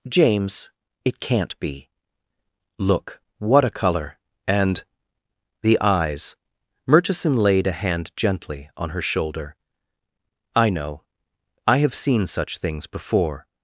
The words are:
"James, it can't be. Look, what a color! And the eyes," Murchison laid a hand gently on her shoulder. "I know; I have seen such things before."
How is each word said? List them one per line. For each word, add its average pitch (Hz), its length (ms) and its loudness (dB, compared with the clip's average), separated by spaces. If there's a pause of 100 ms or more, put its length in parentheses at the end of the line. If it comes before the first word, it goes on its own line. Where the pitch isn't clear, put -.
"James, 110 640 2 (340)
it - 140 -2
can't - 400 -2
be. 69 300 -8 (880)
Look, 95 420 -2 (160)
what 123 260 4
a 127 60 -2
color! 85 480 -4 (300)
And 95 340 0 (800)
the 110 200 4
eyes," 80 560 0 (480)
Murchison 160 500 2
laid 98 320 2
a 90 40 0
hand 85 440 -4
gently 78 600 -4
on 82 120 -6
her 87 120 -6
shoulder. 78 540 -4 (1000)
"I 113 140 4
know; 76 340 -6 (640)
I 127 120 4
have 143 140 2
seen 110 340 2
such - 320 -4
things 78 260 -6
before." 85 600 -2 (180)